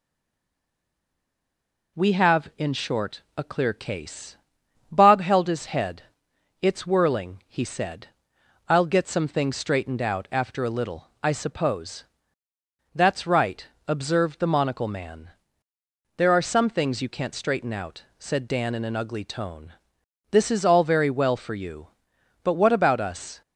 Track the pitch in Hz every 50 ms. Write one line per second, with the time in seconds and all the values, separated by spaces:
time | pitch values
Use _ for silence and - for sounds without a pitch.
0 | _ _ _ _ _ _ _ _ _ _ _ _ _ _ _ _ _ _ _ _
1 | _ _ _ _ _ _ _ _ _ _ _ _ _ _ _ _ _ _ _ 160
2 | 185 208 190 185 190 175 165 160 - - _ - 151 147 135 - - - 131 113
3 | 104 95 - - _ _ _ - 147 _ - - 135 117 107 _ - - 104 87
4 | 76 76 - - - - - _ _ _ _ _ _ _ _ _ _ _ 165 165
5 | 196 202 208 196 180 175 202 185 175 175 170 151 - - - 139 104 90 87 87
6 | _ _ _ _ _ _ _ _ _ _ _ _ - 190 185 - - 175 190 185
7 | 175 156 127 107 92 90 92 - _ _ - - 123 - - - 110 85 80 95
8 | - - _ _ _ _ _ _ _ _ _ _ _ - 165 175 180 156 196 185
9 | 180 - - 175 156 147 - 160 143 139 131 - - - 147 135 113 135 131 117
10 | 123 110 98 95 95 _ - 131 127 - - - 127 117 113 120 120 104 85 82
11 | _ _ _ _ - 151 147 - - 151 _ - 170 143 107 87 82 - - -
12 | - _ _ _ _ _ _ _ _ _ _ _ _ _ _ _ _ _ _ 147
13 | 175 190 - - - 170 175 160 123 98 - - - _ _ _ _ - 156 143
14 | 135 143 165 170 170 160 147 _ 175 170 160 143 139 135 123 - 120 107 101 95
15 | 90 82 82 80 80 85 _ _ _ _ _ _ _ _ _ _ _ _ _ _
16 | _ _ _ - 175 180 180 180 165 - - 233 226 226 - 175 151 139 127 -
17 | 131 123 - - 135 120 - - - 151 139 - - 120 110 101 90 80 _ -
18 | - _ _ _ - - 151 139 127 113 135 123 117 117 120 113 113 113 113 113
19 | 113 110 117 107 101 - - - 107 90 82 78 78 80 - _ _ _ _ _
20 | _ _ _ _ _ _ - 214 220 - 233 202 175 180 175 175 165 151 165 156
21 | 151 143 127 131 139 131 123 - - - 110 101 95 87 80 76 80 _ _ _
22 | _ _ _ _ _ _ _ _ _ 180 170 170 196 226 233 202 175 151 127 117
23 | 107 95 90 - - - - - _ _ _